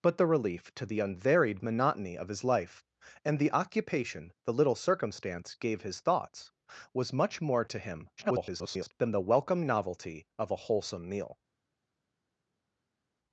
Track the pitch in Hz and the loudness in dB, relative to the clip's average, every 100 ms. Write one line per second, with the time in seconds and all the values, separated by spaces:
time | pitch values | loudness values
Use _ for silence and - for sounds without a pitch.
0 | 170 170 170 160 107 85 - - 101 107 | 2 4 4 4 2 -2 -10 -12 -4 -2
1 | 101 90 117 170 123 98 117 113 139 - | -2 2 4 6 4 0 -2 2 2 2
2 | 95 87 90 104 123 120 87 - _ _ | -6 -8 -8 -4 2 2 0 -14 _ _
3 | - - 151 151 147 147 185 220 - 151 | -20 -6 -2 2 2 2 0 -4 -2 -4
4 | 113 85 95 _ - 117 147 113 - 180 | -4 -8 -14 _ -2 4 4 4 2 0
5 | 113 - 98 87 - - 117 110 101 - | 0 -4 -8 -8 -10 -6 -4 -2 -6 -2
6 | - 170 - - - _ _ - - 127 | 0 0 -2 -14 -20 _ _ -20 -6 -4
7 | 123 131 170 - 156 123 110 110 110 82 | -2 0 0 0 0 0 0 -6 -8 -10
8 | - - - 123 - 87 90 95 80 _ | -12 -4 0 0 -2 -8 -6 -6 -8 _
9 | 120 104 92 123 - 180 151 110 92 87 | 0 0 4 4 4 0 2 0 0 -8
10 | 90 80 - - 104 98 - 107 - 95 | -10 -12 -14 -6 -4 -4 0 0 0 -8
11 | 85 101 - - _ _ _ _ _ _ | -6 -6 -6 -12 _ _ _ _ _ _
12 | _ _ _ _ _ _ _ _ _ _ | _ _ _ _ _ _ _ _ _ _
13 | _ _ _ | _ _ _